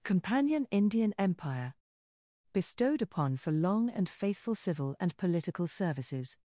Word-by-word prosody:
(Companion 265 Hz, -, +2 dB
Indian 210 Hz, +1 st, +3 dB
Empire), 140 Hz, -9 st, -2 dB, 0.8 s
bestowed 245 Hz, -, +1 dB
upon 145 Hz, -10 st, -1 dB
for 155 Hz, +5 st, -4 dB
long 185 Hz, +9 st, +3 dB
and 205 Hz, -7 st, -1 dB
faithful 205 Hz, +3 st, -2 dB
civil 150 Hz, -9 st, -1 dB
and 175 Hz, -4 st, -1 dB
political 175 Hz, -1 st, -1 dB
services. 135 Hz, -, -2 dB
185 Hz, 120 wpm, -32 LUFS, 155-215 Hz, 0.8 s, Indian